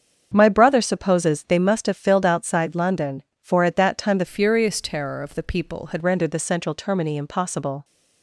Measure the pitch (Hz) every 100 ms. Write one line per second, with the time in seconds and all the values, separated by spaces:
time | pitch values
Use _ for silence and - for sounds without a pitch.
0 | _ _ _ 202 214 208 247 269 - 185
1 | 196 180 165 151 - 175 185 220 - 190
2 | - 196 190 170 - 175 160 165 180 185
3 | 147 135 _ _ - 180 175 180 190 -
4 | - 196 175 - 208 226 220 - - 156
5 | 139 135 143 - - 175 - - - 165
6 | 175 180 160 160 - 175 170 151 - 196
7 | 160 147 143 - 180 - 139 139 - _
8 | _ _